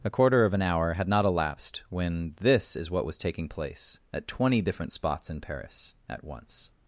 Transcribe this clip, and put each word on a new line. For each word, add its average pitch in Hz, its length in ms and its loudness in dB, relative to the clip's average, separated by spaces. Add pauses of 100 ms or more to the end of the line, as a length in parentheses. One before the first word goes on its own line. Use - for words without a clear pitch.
A 104 60 -2
quarter 127 360 6
of 98 100 2
an 95 80 2
hour 85 300 2
had 90 140 0
not 104 180 4
elapsed 82 640 0
when 85 520 -2
this 117 340 4
is 82 140 -6
what 87 160 0
was 80 140 -6
taking 85 280 -4
place - 520 -8 (120)
at - 160 -6
twenty 127 320 2
different 87 340 -2
spots - 380 -4
in 76 120 -6
Paris - 540 -10 (120)
at - 160 -10
once. - 480 -14 (160)